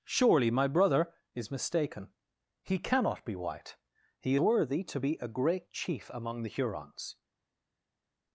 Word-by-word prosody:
"Surely 150 - +5
my 135 +3 +3
brother 170 +2 +4 0.2
is 120 -1 -6
mistaken. 135 - -2 0.5
He 190 - 0
cannot 255 +6 +1
be 110 - -4
white! 90 -1 -7 0.4
He 130 +1 +1
worthy 165 - +3
to 140 - -5
be 140 +4 -1
a 120 - -5
great 165 +10 -1
chief 175 -7 -5
among 115 -1 -6
the 110 - -4
Hurons!" 100 - -5
135 Hz, 135 wpm, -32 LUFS, 115-170 Hz, 0.5 s, Surely